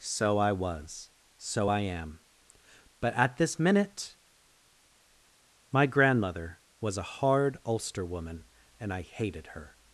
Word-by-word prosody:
"So 105 -2 +1
I 105 0 +4
was. 90 -5 -6 0.3
So 100 -1 -1
I 105 0 +2
am. 85 -5 -6 0.8
But 120 - 0
at 125 +1 +3
this 165 0 0
minute. 200 +2 +2 1.6
My 140 +2 +6
grandmother 110 - +3 0.2
was 105 -3 -3
a 100 - -4
hard 135 +7 +2
Ulster 110 -4 -3
woman 85 -2 -10 0.3
and 100 -3 -6
I 90 - -6
hated 90 -3 -7
her. - - -16
105 Hz, 125 wpm, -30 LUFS, 90-135 Hz, 1.6 s, My